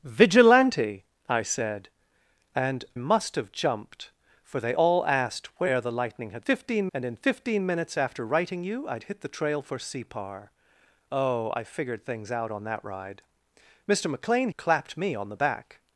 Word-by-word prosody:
'Vigilante!' 230 - +7 0.3
I - - +2
said; 105 -4 -3 0.7
and 130 -1 -1
must 205 - +1
have - - -4
jumped, - - -4 0.3
for 140 - -5
they 120 -1 -2
all 170 +4 +4
asked 130 -5 0
where 130 -8 +2
the 120 0 -5
lightning 120 -2 -5
had - - -13
fifteen. 230 -6 0
And 135 - -5
in 120 -2 -6
fifteen 230 -7 0
minutes 170 -2 -3
after 130 -3 -2
writing 175 +6 -1
you 235 - -6
I'd - - -7
hit 205 0 -10
the - - -10
trail 150 -2 -2
for 135 -2 -8
Separ. 100 -7 -10 0.6
Oh, 125 -5 0
I 115 - -4
figured 120 -4 -7
things 115 -3 -8
out 115 -2 -3
on 105 0 -8
that 110 -1 -6
ride!" 95 0 -11 0.6
(Mister 205 -1 +2
McLean 240 +1 0
clapped 160 -1 0
me 195 -1 -2
on 100 -4 -7
the 105 - -11
back.) - - -2
135 Hz, 165 wpm, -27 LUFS, 115-185 Hz, 0.7 s, Vigilante